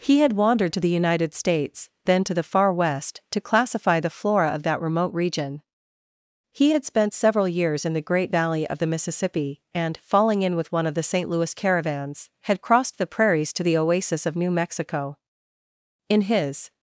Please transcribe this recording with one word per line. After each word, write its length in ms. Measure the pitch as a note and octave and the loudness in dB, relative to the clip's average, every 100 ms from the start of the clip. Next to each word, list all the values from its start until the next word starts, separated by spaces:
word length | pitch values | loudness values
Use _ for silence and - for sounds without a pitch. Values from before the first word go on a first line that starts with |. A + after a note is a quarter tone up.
He 180 | - C#4+ | 4 4
had 120 | D4 | 4
wandered 400 | G#3 G#3+ A#3+ F3+ | 4 2 2 0
to 60 | F3+ | 0
the 180 | F3 E3+ | 0 2
United 340 | E3+ E3+ E3 | 2 2 -2
States, 600 | - - E3 C#3 - - _ | -2 0 0 -2 -8 -14 _
then 180 | - F#3 | 0 2
to 100 | F#3+ | 2
the 160 | F3 D#3+ | -2 0
Far 240 | F#3+ G3 | 2 2
West, 480 | F3 E3+ C#3 - - _ | 2 0 -2 -6 -12 _
to 100 | G#3 | -8
classify 600 | - A3 B3 G#3+ - E3 | 0 0 0 -2 0 0
the 100 | D#3+ | 0
flora 400 | - G#3 G#3 D#3 | -4 0 2 2
of 140 | D3+ | 0
that 180 | D#3 D3+ | -2 -2
remote 320 | D#3+ E3 F3+ | -2 0 -2
region. 480 | E3+ F3 E3 C#3 D3 _ _ _ _ _ _ _ _ _ | -2 -2 -2 -6 -10 _ _ _ _ _ _ _ _ _
He 200 | - C#4+ | 2 2
had 120 | D#4 | 2
spent 300 | - A3 G#3 | 0 0 0
several 340 | - A3 G#3+ F#3+ | 2 2 2 0
years 380 | F3 E3+ D3+ | 0 0 0
in 80 | E3 | -2
the 80 | D#3+ | -4
great 320 | D3+ F3+ F#3 | 0 -2 0
valley 340 | E3+ E3 D#3+ | 0 0 -2
of 140 | D#3 D#3+ | -4 -2
the 80 | D#3+ | -2
Mississippi; 760 | D#3+ - D#3+ F#3 E3 C#3+ C#3+ _ | -2 -4 -4 -4 -2 -4 -8 _
and, 240 | F3 E3 E3 | -6 -4 -6
falling 440 | _ G3 A3 G3+ | _ 2 4 2
in 140 | F#3+ | 0
with 160 | E3+ D#3+ | -2 -2
one 160 | E3 D#3+ | -2 0
of 80 | |
the 80 | D#3 | -2
Saint 260 | D#3+ F#3 F3 | -2 -2 -2
Louis 240 | E3+ E3 | -2 -2
caravans, 760 | - G3 F3 D#3+ C#3+ C#3 D3 - _ | -2 0 0 -2 -6 -8 -10 -14 _
had 180 | - G3 | -4 -4
crossed 360 | - A#3 B3+ _ | 2 2 2 _
the 100 | F3+ | -6
prairies 440 | - A3 E3 D#3 | 0 2 2 -2
to 120 | - | -2
the 140 | F3 D#3+ | 0 2
oasis 480 | D#3+ F3 - D#3 | 2 0 0 -2
of 120 | E3+ E3 | -2 -2
New 140 | F3+ | -2
Mexico. 680 | F3 F3 - D#3+ D3+ C#3 C#3+ _ _ _ _ _ _ _ _ _ | -2 -2 -6 -6 -6 -6 -12 _ _ _ _ _ _ _ _ _
In 120 | G#3+ | 0
his 500 | G3 A3 C#3+ C#3+ - _ _ | 2 0 0 -6 -12 _ _